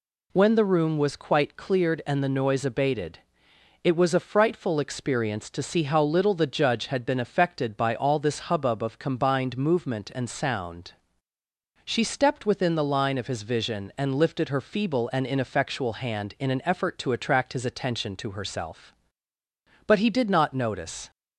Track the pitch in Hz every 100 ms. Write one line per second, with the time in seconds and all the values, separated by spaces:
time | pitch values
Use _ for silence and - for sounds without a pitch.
0 | _ _ _ 175 208 226 202 180 160 156
1 | 143 - - 156 143 - - 190 170 156
2 | - 139 135 135 135 135 135 117 139 113
3 | 82 - _ _ _ _ _ _ 175 170
4 | 180 170 - 208 220 - 202 151 139 -
5 | - 123 110 107 - - 139 180 143 156
6 | 147 170 202 175 151 - 139 117 - 131
7 | 117 127 120 - 139 - 120 104 117 117
8 | 139 151 147 - - 170 135 110 113 -
9 | 147 123 135 135 131 117 143 175 143 110
10 | - 131 120 - 143 110 87 87 92 _
11 | _ _ _ _ _ _ _ _ - -
12 | 220 - 285 294 208 196 175 160 147 139
13 | 139 135 113 120 104 117 110 104 98 -
14 | 139 135 160 - 156 139 - 208 208 135
15 | 117 135 127 135 127 143 131 - 127 104
16 | 123 107 104 - 135 131 170 180 185 -
17 | - 120 - 135 - 131 120 - 135 117
18 | 110 98 113 101 92 101 82 - - _
19 | _ _ _ _ _ _ _ _ - 208
20 | 226 220 226 180 147 131 117 95 80 -
21 | - _ _